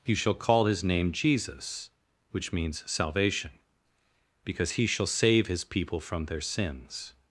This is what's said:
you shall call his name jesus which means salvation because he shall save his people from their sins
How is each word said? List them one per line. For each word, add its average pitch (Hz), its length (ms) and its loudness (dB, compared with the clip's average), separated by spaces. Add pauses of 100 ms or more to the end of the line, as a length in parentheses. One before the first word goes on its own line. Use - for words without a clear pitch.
you 113 120 2
shall 104 180 2
call 113 320 4
his 98 180 2
name 90 280 2
jesus - 800 -2 (400)
which - 200 -4
means 82 360 -4
salvation 95 720 -2 (840)
because 90 280 -4
he 117 160 0
shall - 180 0
save 113 400 4
his 90 180 -2
people 87 360 -2
from 80 260 -4
their 78 160 -6
sins 71 720 -6 (160)